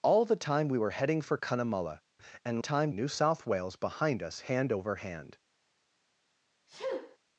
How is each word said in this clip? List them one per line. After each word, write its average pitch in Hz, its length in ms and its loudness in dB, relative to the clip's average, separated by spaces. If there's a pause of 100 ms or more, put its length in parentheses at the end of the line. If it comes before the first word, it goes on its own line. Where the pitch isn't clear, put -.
All 202 220 6
the 220 100 4
time 151 320 0
we 127 120 2
were 107 100 2
heading 147 320 0
for 147 160 0
Cunnamulla, 104 640 -2 (460)
and 120 180 -2
time 147 360 0
New 117 140 -2
South 156 400 0
Wales 92 280 -2
behind 113 460 -2
us 82 200 -10
hand 131 300 0
over 101 220 -2
hand. 87 460 -10 (2000)